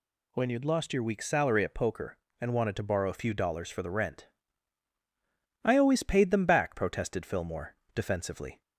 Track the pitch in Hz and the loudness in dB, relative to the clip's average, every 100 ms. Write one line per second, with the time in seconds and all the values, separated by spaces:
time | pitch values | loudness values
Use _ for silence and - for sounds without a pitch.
0 | _ _ _ - 127 120 147 160 - 139 | _ _ _ -4 -2 -2 -2 -4 -2 -4
1 | 113 107 - 147 143 107 90 - 117 - | -2 -4 -2 0 2 2 2 0 -2 -2
2 | 64 - _ _ 120 120 110 98 104 101 | -12 -12 _ _ -2 0 0 -2 0 0
3 | 98 92 117 101 90 82 85 - 87 101 | 0 -2 -4 -2 -2 -2 -6 -8 -4 -2
4 | 95 - - _ _ _ _ _ _ _ | -2 -4 -20 _ _ _ _ _ _ _
5 | _ _ _ _ _ _ 214 269 277 262 | _ _ _ _ _ _ 2 6 6 4
6 | - 196 196 202 180 165 85 - 92 - | 2 4 6 4 4 4 2 -4 -4 -2
7 | 90 92 - 92 85 80 76 _ _ - | -4 -6 -4 -4 -4 -8 -10 _ _ -6
8 | - 90 - 82 67 - _ | -2 -4 -4 -8 -10 -12 _